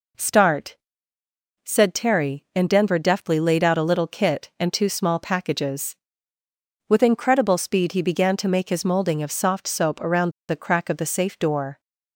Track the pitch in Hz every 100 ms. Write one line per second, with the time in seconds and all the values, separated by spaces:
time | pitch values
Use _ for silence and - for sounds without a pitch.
0 | _ - - 214 190 147 - - _ _
1 | _ _ _ _ _ _ - - 202 -
2 | 233 196 143 139 _ 185 180 196 208 175
3 | 165 185 - 160 165 165 170 165 160 175
4 | 165 - 190 143 - _ 175 - 202 -
5 | 180 170 - 180 - 147 139 139 - -
6 | _ _ _ _ _ _ _ _ _ 214
7 | 240 233 - 262 202 180 - 196 175 190
8 | 170 160 185 196 196 185 - 175 185 185
9 | 175 151 147 - 190 190 - - 160 147
10 | 165 175 175 - - 160 - 170 - 156
11 | 160 - 185 - 160 147 139 139 _ _
12 | _